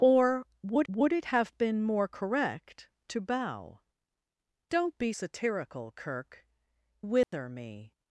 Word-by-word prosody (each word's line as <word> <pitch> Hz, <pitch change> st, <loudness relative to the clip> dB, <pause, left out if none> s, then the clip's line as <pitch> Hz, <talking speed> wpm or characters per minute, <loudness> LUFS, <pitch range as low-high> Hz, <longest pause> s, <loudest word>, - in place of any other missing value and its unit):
Or 255 Hz, 0 st, +7 dB, 0.2 s
would 235 Hz, +10 st, +2 dB
would 280 Hz, -, +3 dB
it 340 Hz, -1 st, +1 dB
have 240 Hz, -3 st, +2 dB
been 220 Hz, -2 st, +2 dB
more 210 Hz, -2 st, +2 dB
correct 215 Hz, +10 st, -3 dB, 0.2 s
to 230 Hz, -, -3 dB
bow?" 250 Hz, +5 st, -4 dB, 0.9 s
"Don't 340 Hz, -1 st, +1 dB
be 235 Hz, -2 st, -1 dB
satirical, 185 Hz, -, -4 dB
Kirk; 125 Hz, -, -9 dB, 0.5 s
wither 205 Hz, -, +1 dB
me. 110 Hz, -3 st, -13 dB
220 Hz, 120 wpm, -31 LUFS, 165-255 Hz, 0.9 s, Or